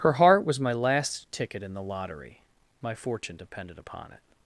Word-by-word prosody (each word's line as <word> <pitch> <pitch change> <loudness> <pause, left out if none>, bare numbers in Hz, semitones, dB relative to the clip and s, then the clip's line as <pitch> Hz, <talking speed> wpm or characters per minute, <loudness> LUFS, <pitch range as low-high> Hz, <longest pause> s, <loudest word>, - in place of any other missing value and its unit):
Her 160 - +5
heart 185 +6 +8
was 150 -3 -1
my 125 -3 0
last 130 +4 -1
ticket 100 - -7
in 95 -1 -12
the 100 - -9
lottery, 95 -6 -10 0.4
my 115 -1 -6
fortune 110 -7 -8
depended 95 -1 -15
upon - - -16
it. - - -23
115 Hz, 190 wpm, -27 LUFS, 95-135 Hz, 0.4 s, heart